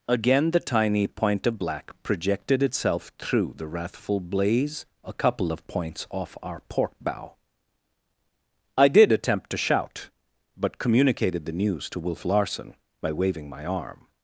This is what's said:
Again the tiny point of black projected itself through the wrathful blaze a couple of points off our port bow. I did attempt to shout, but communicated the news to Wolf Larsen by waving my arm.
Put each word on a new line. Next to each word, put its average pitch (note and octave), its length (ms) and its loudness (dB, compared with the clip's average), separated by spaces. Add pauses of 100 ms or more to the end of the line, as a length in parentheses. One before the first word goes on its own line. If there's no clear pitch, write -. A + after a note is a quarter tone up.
Again B2+ 440 2
the E3+ 80 2
tiny G#2+ 480 2
point G#2 400 0
of A2+ 140 -2
black D#2+ 320 -6 (120)
projected G2 600 0
itself G2 560 -2
through F2+ 380 0
the D#2+ 100 -8
wrathful F2 540 -4
blaze G#2 680 -2 (180)
a F#2 100 -12
couple G#2 380 0
of - 160 -8
points E2 440 -6
off F#2+ 320 -6
our E2+ 260 -10
port - 320 -2
bow. - 340 -6 (1400)
I C#3+ 120 8
did D#3 240 8
attempt G#2+ 380 0
to - 60 -2
shout, - 540 -4 (460)
but G2 220 -2
communicated A2+ 680 2
the D#2 80 -6
news F2+ 380 -2
to F2 100 -6
Wolf E2 240 -6
Larsen F#2+ 500 -2 (260)
by D#2+ 120 -2
waving E2 360 -2
my C#2+ 160 -12
arm. D#2 420 -6 (160)